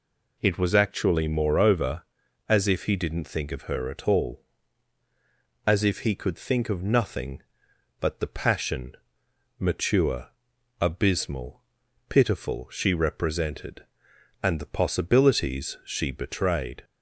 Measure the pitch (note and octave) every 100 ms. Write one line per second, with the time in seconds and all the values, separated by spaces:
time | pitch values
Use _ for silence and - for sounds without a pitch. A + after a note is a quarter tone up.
0 | _ _ _ _ G2+ F2+ F2+ G#2 G2+ -
1 | G2+ E2 D#2 D#2 D2+ D#2 G#2+ F2 C2+ D2+
2 | _ _ _ _ - G#2+ G2 F2+ - G2
3 | E2 E2 D#2+ D#2+ D2 D2+ - C2+ B1+ C2+
4 | - G2 B1+ B1 _ _ _ _ _ _
5 | _ _ _ _ _ _ - G#2 G#2 -
6 | A#2 G2+ G2 E2+ - B2+ A#2 F#2 F#2+ A#2+
7 | G2 - C2 C2+ _ _ _ _ _ _
8 | E2 - D#2+ - B2 G2+ - C#2+ B1+ -
9 | _ _ _ _ _ _ F2+ - - G2+
10 | D#2 B1+ - _ _ _ _ _ F2+ E2+
11 | G2+ F2+ - C2+ B1+ - _ _ _ _
12 | _ C#3+ B2 - - A#1+ B1 - G2+ E2+
13 | D#2 - E2 E2 D#2 C#2+ - - - _
14 | _ _ _ _ G2 E2+ D2+ - F2 -
15 | F2 B2+ C#3 - C2+ C2+ - - - -
16 | C#2+ C2+ - - F#2 E2 B1 B1+ - _